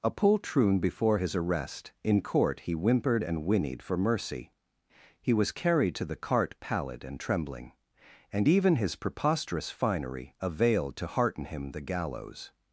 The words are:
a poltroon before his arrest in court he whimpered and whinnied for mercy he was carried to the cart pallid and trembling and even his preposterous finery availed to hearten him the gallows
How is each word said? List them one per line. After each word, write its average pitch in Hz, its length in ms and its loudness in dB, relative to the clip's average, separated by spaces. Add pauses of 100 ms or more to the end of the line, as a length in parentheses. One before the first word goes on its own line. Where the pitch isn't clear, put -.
a 117 60 2
poltroon 135 680 4
before 101 400 2
his 90 180 0
arrest 85 560 -2 (100)
in 104 200 4
court 92 380 0
he - 120 -4
whimpered 113 500 2
and 82 240 -2
whinnied 78 380 0
for 92 140 -2
mercy 92 560 -2 (680)
he 123 120 0
was 107 180 2
carried 156 460 2
to 90 80 -4
the 76 100 -6
cart 110 460 -2
pallid 67 420 -4
and 67 160 -8
trembling 69 540 -4 (580)
and 104 160 2
even 180 300 6
his 104 180 0
preposterous 95 760 -2
finery 69 680 -4
availed 90 560 0
to 82 100 -6
hearten 101 380 -2
him 69 280 -6
the 78 80 -8
gallows 67 680 -6 (220)